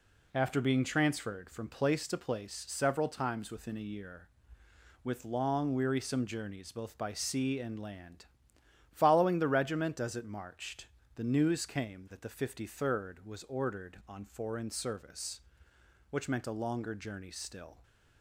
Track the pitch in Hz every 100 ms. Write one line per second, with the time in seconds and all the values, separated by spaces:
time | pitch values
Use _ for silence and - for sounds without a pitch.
0 | _ - _ 131 131 143 127 131 127 156
1 | 151 147 113 98 90 - 110 - 139 156
2 | - - - 110 101 - - - 139 139
3 | 151 - 127 113 104 113 - 107 104 104
4 | 95 87 87 _ _ - - - - -
5 | 123 120 113 120 135 139 147 131 131 131
6 | - 131 113 110 104 98 90 117 113 -
7 | 107 104 - 135 131 135 117 110 107 95
8 | 87 87 - _ _ _ _ _ _ -
9 | 156 160 180 175 151 135 139 156 160 -
10 | 117 117 113 104 90 - - - - -
11 | _ - 117 139 156 170 - 143 110 95
12 | 92 95 113 - 135 - 104 - 139 117
13 | 95 87 101 104 - 131 135 101 92 90
14 | - 98 101 - 110 113 113 - 127 104
15 | - - - - - _ - _ - _
16 | _ 143 - 127 117 110 117 120 110 104
17 | 107 98 92 - - 95 80 - - _
18 | _ _